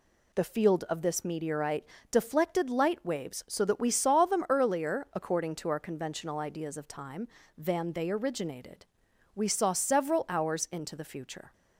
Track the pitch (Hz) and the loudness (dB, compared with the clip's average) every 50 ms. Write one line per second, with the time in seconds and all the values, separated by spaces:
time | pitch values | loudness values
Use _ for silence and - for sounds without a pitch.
0 | _ _ _ _ _ _ _ 190 175 - - 226 214 208 190 175 - - 170 170 | _ _ _ _ _ _ _ -2 -2 0 0 4 6 6 6 6 2 -4 -4 0
1 | 160 175 160 - - 175 170 160 165 160 156 151 151 151 151 - - - - - | 0 -2 -2 -2 -4 -4 -4 -2 -2 -2 -2 0 0 0 -2 -4 -6 -10 -20 -20
2 | - _ - 233 220 - - 302 339 - _ 381 320 254 247 254 277 320 349 - | -14 _ 2 2 2 4 2 2 2 4 _ -2 0 0 2 2 2 2 2 -2
3 | - 175 160 139 127 - - - - - - - 202 190 208 - 240 240 233 - | -4 -4 -4 -4 -4 -8 -10 -12 -10 -8 -2 0 2 2 2 2 2 0 2 2
4 | - 262 277 311 349 359 392 359 - - 269 277 262 226 180 170 156 151 190 277 | 4 4 6 6 6 4 4 -2 2 2 2 4 4 2 2 0 0 0 -2 -2
5 | 285 _ - 185 - - 180 170 165 160 156 - - 175 151 151 - - 165 156 | -4 _ -10 -10 -2 0 0 0 0 -2 -6 -4 -2 -2 -2 -2 -2 -8 -8 -6
6 | 165 156 151 - - 165 147 151 151 151 147 156 156 147 143 151 147 _ - - | -6 -6 -6 -6 -8 -6 -4 -4 -4 -6 -6 -6 -8 -6 -8 -10 -12 _ -14 -12
7 | 139 135 135 170 240 - - - - _ _ - 156 180 175 170 165 170 165 170 | -12 -10 -10 -10 -10 -12 -14 -20 -20 _ _ -6 -2 -2 0 0 -2 -4 -4 -2
8 | 165 170 202 214 220 277 247 - 190 160 135 123 123 - - _ - _ _ _ | -2 -2 -2 -2 -2 -2 -2 -2 -6 -6 -6 -10 -14 -18 -20 _ -20 _ _ _
9 | _ _ _ _ _ _ _ 196 220 202 - - 220 190 180 - - - 269 285 | _ _ _ _ _ _ _ -2 0 0 2 2 2 2 2 0 0 2 2 2
10 | 277 277 330 330 - - 180 165 156 160 160 165 - - - 170 151 - - 151 | 4 4 0 0 0 0 0 0 0 0 0 -2 -4 -4 -6 -8 -8 -8 -10 -12
11 | 156 - - 143 127 - - - - - _ _ _ _ _ | -12 -10 -10 -12 -10 -10 -14 -14 -14 -18 _ _ _ _ _